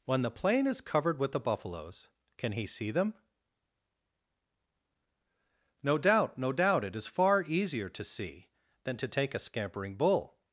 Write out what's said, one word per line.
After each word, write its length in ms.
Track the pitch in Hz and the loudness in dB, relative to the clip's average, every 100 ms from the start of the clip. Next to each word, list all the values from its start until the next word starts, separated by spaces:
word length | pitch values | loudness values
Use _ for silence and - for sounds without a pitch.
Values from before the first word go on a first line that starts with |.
"When 180 | - 131 | 0 0
the 80 | 120 | 0
plain 340 | - 185 247 | 0 2 2
is 160 | 269 - | 2 -2
covered 380 | - 156 170 147 | 0 2 2 0
with 120 | 135 | -2
the 80 | 143 | 0
buffaloes, 680 | 120 107 98 85 78 - - _ _ - | -2 -2 -4 -8 -8 -14 -20 _ _ -6
can 160 | 117 | -4
he 120 | 104 | -4
see 260 | 101 - 107 | -6 -4 -2
them?" 240 | 131 208 - _ _ _ _ _ _ _ _ _ _ _ _ _ _ _ _ _ _ _ _ _ _ _ _ _ _ | 0 -2 -4 _ _ _ _ _ _ _ _ _ _ _ _ _ _ _ _ _ _ _ _ _ _ _ _ _ _
"No 140 | 139 151 | 0 4
doubt, 400 | 170 220 160 - | 6 4 2 -2
no 160 | 131 | -2
doubt, 320 | 135 185 175 | 2 2 2
it 100 | 101 | 0
is 100 | 107 | -6
far 380 | - - 190 202 | -6 2 4 4
easier 460 | 156 165 196 120 95 | 2 -2 -2 -4 -6
to 160 | - | -8
see 420 | 101 - 92 73 _ _ _ _ | -10 -6 -8 -10 _ _ _ _
than 100 | - | -8
to 140 | 120 123 | -6 -4
take 260 | - 139 | -2 -2
a 40 | 110 | -4
scampering 580 | - 117 101 101 98 98 | -6 -6 -6 -6 -8 0
bull." 420 | 170 185 76 _ _ | 2 2 -2 _ _